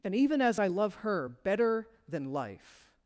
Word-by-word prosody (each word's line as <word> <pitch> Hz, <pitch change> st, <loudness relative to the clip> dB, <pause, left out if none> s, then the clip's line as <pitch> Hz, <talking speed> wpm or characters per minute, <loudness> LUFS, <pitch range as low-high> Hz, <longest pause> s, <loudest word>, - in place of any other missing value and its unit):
and 195 Hz, 0 st, -3 dB
even 285 Hz, +3 st, +4 dB
as 235 Hz, -3 st, +4 dB
I 205 Hz, -2 st, +3 dB
love 195 Hz, +2 st, 0 dB
her 200 Hz, -, -2 dB
better 220 Hz, -, 0 dB, 0.2 s
than 140 Hz, -5 st, -6 dB
life. 120 Hz, -, -9 dB
200 Hz, 175 wpm, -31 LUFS, 145-225 Hz, 0.2 s, even